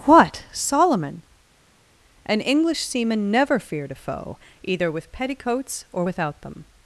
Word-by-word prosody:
'What, 320 Hz, +3 st, +8 dB
Solomon! 280 Hz, -, +2 dB, 1.1 s
an 210 Hz, +1 st, +1 dB
English 310 Hz, +6 st, +2 dB
seaman 225 Hz, -5 st, -1 dB
never 275 Hz, +3 st, +4 dB
feared 150 Hz, -6 st, -8 dB
a -, -, -9 dB
foe, -, -, -10 dB, 0.2 s
either 180 Hz, -2 st, -1 dB
with 160 Hz, 0 st, -9 dB
petticoats 260 Hz, -1 st, -5 dB
or 180 Hz, -2 st, -2 dB
without 170 Hz, -5 st, -4 dB
them. -, -, -16 dB
225 Hz, 130 wpm, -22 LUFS, 175-275 Hz, 1.1 s, What